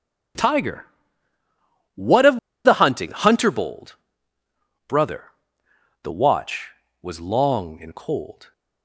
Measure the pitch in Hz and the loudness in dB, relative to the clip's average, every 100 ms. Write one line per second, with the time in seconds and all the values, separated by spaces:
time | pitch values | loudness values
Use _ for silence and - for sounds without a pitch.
0 | _ _ _ - 233 294 135 73 - _ | _ _ _ -2 0 0 -4 -10 -18 _
1 | _ _ _ _ _ _ _ _ _ - | _ _ _ _ _ _ _ _ _ -10
2 | 101 214 277 247 _ _ 254 185 143 123 | 2 6 6 2 _ _ 2 4 2 0
3 | 80 - 208 233 226 120 80 - - _ | -8 0 2 4 0 -2 -6 -8 -20 _
4 | _ _ _ _ _ _ _ _ _ 143 | _ _ _ _ _ _ _ _ _ -2
5 | 147 76 - _ _ _ _ _ _ _ | -2 -6 -14 _ _ _ _ _ _ _
6 | 73 80 139 95 - - - _ _ _ | -10 0 2 2 -4 -14 -14 _ _ _
7 | 90 85 87 113 143 120 85 80 82 - | -14 -12 -4 0 0 -2 -6 -14 -18 -16
8 | - 131 80 - - _ _ _ | -8 -8 -10 -20 -20 _ _ _